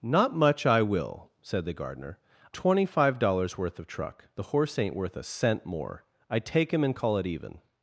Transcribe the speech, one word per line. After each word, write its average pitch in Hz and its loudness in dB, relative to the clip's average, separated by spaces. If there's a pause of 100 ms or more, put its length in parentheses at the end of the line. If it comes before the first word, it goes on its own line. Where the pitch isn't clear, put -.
"Not 180 2
much 151 4
I 113 6
will," 87 -2 (100)
said 92 -4
the 85 -4
gardener. 67 -10 (360)
"Twenty 190 2
five 139 2
dollars' 95 2
worth 90 -4
of 82 -14
truck; - -10
the 101 -8
horse 147 0
ain't 101 -2
worth 92 -6
a 65 -10
cent - 0
more. 76 -8 (240)
I 117 0
take 160 0
him 160 2
and 131 0
call 107 0
it 92 -2
even." 73 -8 (240)